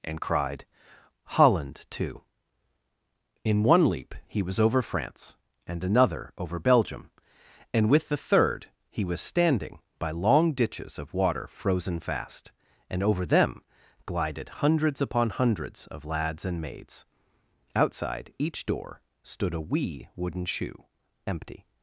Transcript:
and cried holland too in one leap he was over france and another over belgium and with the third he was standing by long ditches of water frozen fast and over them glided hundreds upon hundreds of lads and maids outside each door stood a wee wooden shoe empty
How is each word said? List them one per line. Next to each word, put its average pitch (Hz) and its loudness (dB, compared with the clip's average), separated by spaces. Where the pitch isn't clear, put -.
and 78 -6
cried 71 -2
holland 87 2
too 71 -6
in 107 4
one 151 6
leap 73 -4
he 107 -2
was 95 -2
over 113 4
france - -6
and 85 -6
another 92 2
over 85 -6
belgium 110 2
and 107 4
with 151 4
the 147 0
third 82 2
he 104 -2
was 87 -2
standing 151 0
by 80 -2
long 123 2
ditches - -2
of 73 -10
water 87 0
frozen 92 0
fast - -8
and 92 -2
over 95 2
them 123 2
glided 85 -4
hundreds 151 0
upon 120 0
hundreds 104 0
of 76 -12
lads 78 -4
and 87 -2
maids 57 -10
outside - -2
each - -4
door 50 -6
stood 90 -2
a 82 -2
wee 87 -4
wooden 90 -4
shoe - -6
empty - -8